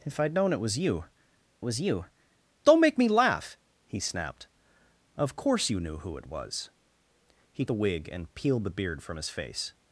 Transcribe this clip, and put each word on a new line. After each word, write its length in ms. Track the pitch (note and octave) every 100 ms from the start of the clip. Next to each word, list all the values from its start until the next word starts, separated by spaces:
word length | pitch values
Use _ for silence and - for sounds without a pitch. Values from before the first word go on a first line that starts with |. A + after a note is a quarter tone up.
"If 140 | D3+ -
I'd 140 | D3+
known 200 | E3+ G3
it 60 | B2+
was 180 | A2 A2+
you 280 | F3+ F2 - _ _ _ _ _
was 160 | A#2+ A#2
you" 260 | F#3+ G2 - _ _ _ _ _
"Don't 160 | - D#4+
make 160 | D#4+ -
me 100 | A#3+
laugh!" 500 | G#3 B3 A2+ - - _ _
he 140 | _ G#2
snapped. 480 | - F#2 D2+ - - _ _ _ _ _ _
"Of 200 | - C#3
course 340 | - C#4+ B3 -
you 100 | G2
knew 200 | E2 D#2
who 180 | F2+ C#2+
it 100 | C2
was!" 420 | D2+ G#1+ - - _ _ _ _ _ _ _ _
He 140 | - C3
the 80 |
wig 340 | A2+ G#2 E2+ D#2
and 220 | F2+ E2+
peeled 300 | - C#3+ B2
the 60 | G2
beard 320 | E2+ F#2 C#2+
from 140 | - D#2+
his 120 | -
face. 460 | - C2+ - - _ _